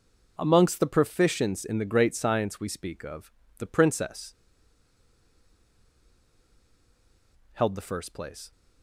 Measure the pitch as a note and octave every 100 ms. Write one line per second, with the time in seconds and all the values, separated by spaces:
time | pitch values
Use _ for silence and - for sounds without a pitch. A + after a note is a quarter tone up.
0 | _ _ _ - D3+ E3 F3+ - D3+ -
1 | D3 - F3 - A2+ F#2+ - A2 G#2 A2+
2 | A#2+ - A#2 A2 G#2 - G#2 - F2+ D#2+
3 | D2 D#2 - _ _ _ A#2 - D#3+ -
4 | F2+ - - _ _ _ _ _ _ _
5 | _ _ _ _ _ _ _ _ _ _
6 | _ _ _ _ _ _ _ _ _ _
7 | _ _ _ _ _ - A2+ G2 - F2+
8 | - - D2+ C#2+ - _ _ _